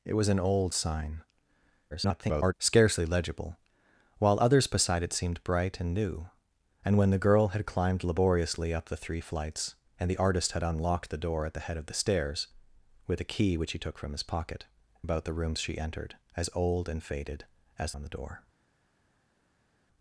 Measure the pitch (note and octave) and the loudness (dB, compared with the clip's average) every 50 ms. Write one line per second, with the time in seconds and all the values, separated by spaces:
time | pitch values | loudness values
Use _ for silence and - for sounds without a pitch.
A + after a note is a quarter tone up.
0 | _ F#2 F#2+ G#2+ G#2 G#2 G2+ F#2+ F2 F#2+ G2 G2 F#2+ F2 - - - E2+ D#2 D#2 | _ 0 0 2 2 4 2 2 2 2 2 2 2 0 -2 -2 -2 -2 -2 -4
1 | D2+ D2+ D#2 D#2+ - _ _ _ _ _ _ _ _ _ _ _ _ _ D2 E2 | -4 -6 -8 -10 -14 _ _ _ _ _ _ _ _ _ _ _ _ _ -8 -2
2 | - G2 - _ - - D#2+ D2+ E2 F#2 F#2 _ - - - A#2 A2+ G#2 - - | -2 -2 -2 _ -2 0 0 2 2 2 0 _ -2 6 8 8 8 8 4 0
3 | E2+ D#2+ F2 F2+ E2 D#2 - - D#2 E2 E2+ _ _ _ _ _ _ _ _ _ | 0 2 2 0 0 -2 -8 -8 -10 -10 -10 _ _ _ _ _ _ _ _ _
4 | _ _ _ _ G#2+ G2+ G2+ G#2+ A#2 B2 C#3+ C3+ - - - - - - F2 F2 | _ _ _ _ 4 4 4 6 6 6 6 4 4 2 0 0 2 2 2 0
5 | F2 - - - F#2 F2 E2+ - _ - F2+ F2 F2+ F#2+ - - F2 F2 F2 G#2 | 0 -2 -4 -2 -2 -2 -4 -4 _ 0 0 2 0 -2 -2 -4 -4 -2 0 0
6 | A2 F#2 - D#2+ E2+ - _ _ _ _ _ _ _ _ _ _ - G2+ G2+ G#2 | -2 -2 -4 -8 -12 -14 _ _ _ _ _ _ _ _ _ _ 2 4 6 6
7 | G2+ G2 F#2+ F#2+ - G2+ G#2 G#2+ G#2+ G2 - G#2 G2 - - F#2 F2+ F#2 F#2 F#2 | 6 6 4 4 6 6 6 6 6 2 0 -4 -6 -2 -2 0 2 2 2 0
8 | - F2 E2 F2 F#2 F#2+ F2+ F2 E2+ - - - E2 E2 E2 E2 - - - - | 0 0 2 4 4 4 4 2 2 -2 -4 -4 -4 -2 -2 -4 -4 -6 -10 -10
9 | - - E2 E2 - - E2 D#2+ D2+ D#2 - - - - - _ _ _ _ _ | -6 -6 -6 -8 -6 -6 -6 -6 -6 -6 -6 -8 -8 -8 -10 _ _ _ _ _
10 | - F2 F#2 - F#2 F#2+ F2+ F2+ - - - F2 E2+ E2+ E2 D#2 D#2+ F2 F2 E2+ | -2 -2 0 2 2 2 2 2 0 -2 -2 -2 -2 -2 -2 0 0 0 0 -2
11 | - - D#2 D2+ D#2+ E2 E2 D#2+ D#2 D#2+ - D#2 - - E2+ D#2+ D#2 - - - | -2 -8 -8 -6 -4 -4 -2 -2 -4 -4 -6 -8 -8 -6 -8 -8 -8 -8 -8 -4
12 | - A2+ G2+ E2+ C#2+ C#2+ D2+ - - _ - - - _ _ - _ _ _ - | 0 0 0 0 0 -2 -4 -6 -8 _ -12 -20 -20 _ _ -20 _ _ _ -14
13 | _ - F2+ E2 F2 - - - A2 F#2+ F2 D#2+ E2 - - D#2+ - D#2+ - - | _ -4 -4 -4 -4 -8 0 0 2 2 2 0 -2 -4 -6 -8 -8 -8 -10 -8
14 | - D2 D2 C#2 - - - E2 D#2+ - - - - _ _ _ _ _ _ _ | -10 -8 -8 -8 -6 -4 -4 -6 -4 -6 -10 -14 -14 _ _ _ _ _ _ _
15 | - E2 E2 D#2+ - - D#2+ E2 E2 D#2+ D#2+ - - - D#2+ D2+ D#2+ E2 - - | -4 -2 -2 -2 -2 -4 -4 -2 -2 -2 -2 -4 -4 -6 -6 -4 -6 -6 -6 -8
16 | D2 - - _ _ _ _ - F2 - - F2+ F2+ F2 F2 F2+ F2 - D#2+ D#2+ | -10 -10 -14 _ _ _ _ -4 -4 -2 -2 0 0 2 0 0 -2 -4 -6 -8
17 | - - D2 C#2+ D2 - C#2+ C#2+ - _ _ _ _ _ _ - D#2 D#2+ - C#2+ | -6 -6 -8 -6 -6 -8 -10 -10 -12 _ _ _ _ _ _ -6 -6 -6 -6 -10
18 | C#2+ - - - C2+ - - - _ _ _ _ _ _ _ _ _ _ _ _ | -12 -10 -10 -10 -10 -10 -12 -16 _ _ _ _ _ _ _ _ _ _ _ _
19 | _ _ _ _ _ _ _ _ _ _ _ _ _ _ _ _ _ _ _ _ | _ _ _ _ _ _ _ _ _ _ _ _ _ _ _ _ _ _ _ _